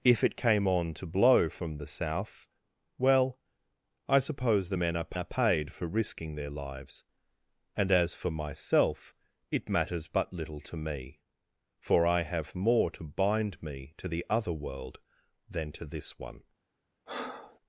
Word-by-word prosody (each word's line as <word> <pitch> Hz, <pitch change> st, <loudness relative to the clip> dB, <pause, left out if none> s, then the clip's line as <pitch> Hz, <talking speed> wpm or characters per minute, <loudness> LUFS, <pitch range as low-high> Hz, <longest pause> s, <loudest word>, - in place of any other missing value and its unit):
If 120 Hz, -4 st, +6 dB
it -, -, +3 dB
came 105 Hz, -5 st, +3 dB
on 85 Hz, -4 st, +1 dB
to 90 Hz, -, -7 dB
blow 95 Hz, +4 st, +6 dB
from 80 Hz, -1 st, -6 dB
the 75 Hz, -, -8 dB
south -, -, -2 dB, 0.5 s
well, 130 Hz, 0 st, +4 dB, 0.7 s
I 140 Hz, 0 st, +6 dB
suppose 125 Hz, -, +2 dB
the 95 Hz, -, -1 dB
men 85 Hz, -2 st, 0 dB
are 85 Hz, +1 st, -4 dB
are 90 Hz, -, -5 dB
paid 85 Hz, -, +2 dB
for 85 Hz, -, -5 dB
risking 80 Hz, -5 st, -1 dB
their 70 Hz, -1 st, -5 dB
lives, 70 Hz, -2 st, -7 dB, 0.7 s
and 100 Hz, -1 st, +1 dB
as 90 Hz, -2 st, +5 dB
for -, -, -3 dB
myself 75 Hz, -3 st, +1 dB, 0.4 s
it -, -, -2 dB
matters 85 Hz, -2 st, 0 dB
but -, -, -1 dB
little 80 Hz, -4 st, -6 dB
to 85 Hz, -, -8 dB
me, 75 Hz, -2 st, -6 dB, 0.6 s
for 85 Hz, 0 st, +3 dB
I 85 Hz, 0 st, +3 dB
have 80 Hz, 0 st, -4 dB
more 115 Hz, +6 st, +3 dB
to 90 Hz, -, -11 dB
bind 100 Hz, +6 st, 0 dB
me 70 Hz, 0 st, -9 dB
to 95 Hz, -, -5 dB
the 85 Hz, +1 st, -3 dB
other 110 Hz, -5 st, +1 dB
world 65 Hz, -4 st, -7 dB, 0.5 s
than 80 Hz, -2 st, -4 dB
to -, -, -9 dB
this 75 Hz, -, -4 dB
one. -, -, -11 dB
85 Hz, 155 wpm, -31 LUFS, 75-105 Hz, 0.7 s, If